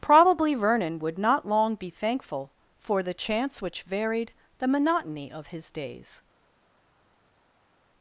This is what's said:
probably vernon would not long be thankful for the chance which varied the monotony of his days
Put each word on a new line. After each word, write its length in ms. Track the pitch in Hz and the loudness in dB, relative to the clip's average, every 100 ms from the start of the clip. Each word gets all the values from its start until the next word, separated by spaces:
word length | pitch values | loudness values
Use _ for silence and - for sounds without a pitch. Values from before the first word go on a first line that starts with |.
probably 540 | - 302 359 311 311 | 8 8 8 4 0
vernon 420 | 269 208 233 165 165 | 2 2 2 0 -4
would 220 | 156 170 | -6 -2
not 280 | 214 285 - | 2 2 2
long 280 | 214 220 | 0 0
be 160 | 220 180 | -2 -8
thankful 600 | - 214 254 - 139 139 _ _ | -6 -4 -4 -6 -10 -10 _ _
for 280 | _ - 196 | _ -2 -2
the 100 | 185 | -2
chance 480 | 180 - 214 269 - | -6 -2 -2 -2 -4
which 220 | 180 - | -8 -8
varied 500 | - 196 220 226 233 _ _ _ | -6 -4 -2 -2 -4 _ _ _
the 100 | 254 | 0
monotony 640 | 277 294 339 - 151 143 | 2 2 0 -2 -10 -10
of 180 | 156 147 | -14 -12
his 220 | 165 - | -14 -10
days 520 | 156 135 123 123 - _ _ _ _ _ _ _ _ _ _ _ _ _ _ _ _ _ _ | -10 -8 -12 -18 -20 _ _ _ _ _ _ _ _ _ _ _ _ _ _ _ _ _ _